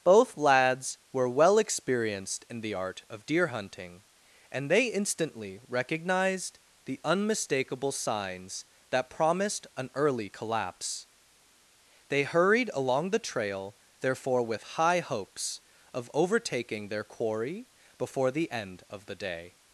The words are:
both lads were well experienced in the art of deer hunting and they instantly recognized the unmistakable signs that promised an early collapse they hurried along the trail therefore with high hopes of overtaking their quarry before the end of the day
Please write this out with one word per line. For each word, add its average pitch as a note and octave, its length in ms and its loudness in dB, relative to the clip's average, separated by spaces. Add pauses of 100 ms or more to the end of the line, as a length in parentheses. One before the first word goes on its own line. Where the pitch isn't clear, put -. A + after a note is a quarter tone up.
both G#3+ 320 8
lads C3 600 4 (160)
were B2+ 160 2
well E3 300 6
experienced A2+ 880 -2
in A#2 120 -10
the G#2+ 120 -4
art F#2 340 -6
of G#2+ 180 -14
deer E3 220 2
hunting G2 560 -10 (480)
and C#3 200 -4
they A#3 160 4
instantly C#3+ 800 -4
recognized F3+ 920 -2 (280)
the C3+ 180 -8
unmistakable D3 880 0
signs F#2+ 760 -6 (240)
that B2+ 220 0
promised F3+ 560 0 (100)
an A2+ 160 -8
early C3 340 0
collapse G#2+ 800 -6 (1000)
they C#3+ 160 2
hurried G3+ 500 4
along C#3 360 0
the A3 80 0
trail G2+ 580 -4 (240)
therefore C3 420 0
with A2+ 380 -4
high E3+ 200 4
hopes - 600 -8 (320)
of B2 220 -6
overtaking C#3 720 -2
their G#2+ 160 -4
quarry A#2+ 640 -4 (300)
before C3 340 0
the D#3 180 -2
end G2 380 -8
of G2 180 -14
the G2+ 100 -10
day F2 400 -8 (180)